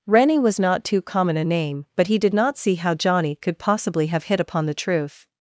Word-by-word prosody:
Rennie 260 +9 +5
was 220 -6 +2
not 185 -1 +1
too 200 -3 0
common 180 -3 -1
a 155 - -1
name, 155 -4 -2
but 180 - +2
he 220 +1 +2
did 205 -1 +1
not 255 +7 +1
see 195 -4 0
how 175 -1 -1
Johnny 170 -3 +1
could 165 +3 -5
possibly 205 -7 0
have 165 -1 -3
hit 195 -3 0
upon 165 -2 -2
the 150 - -2
truth. 150 -3 -4
180 Hz, 230 wpm, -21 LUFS, 160-205 Hz, -, Rennie